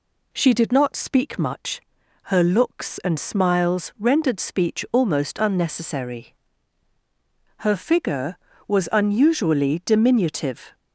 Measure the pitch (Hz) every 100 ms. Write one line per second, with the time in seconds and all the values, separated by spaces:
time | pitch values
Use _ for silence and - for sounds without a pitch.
0 | _ _ _ - 262 240 226 254 285 -
1 | - 262 - - 139 135 - - _ _
2 | _ _ - 185 175 190 247 - - -
3 | 185 160 - 196 180 180 175 180 - _
4 | 220 294 294 202 - - 175 - - 247
5 | 240 143 147 - 214 190 170 - 170 135
6 | 123 120 113 _ _ _ _ _ _ _
7 | _ _ _ _ _ _ 214 202 - 339
8 | - 139 139 - _ _ - 202 175 214
9 | 208 202 302 320 170 147 139 165 - 220
10 | 233 247 170 - 139 127 - _ _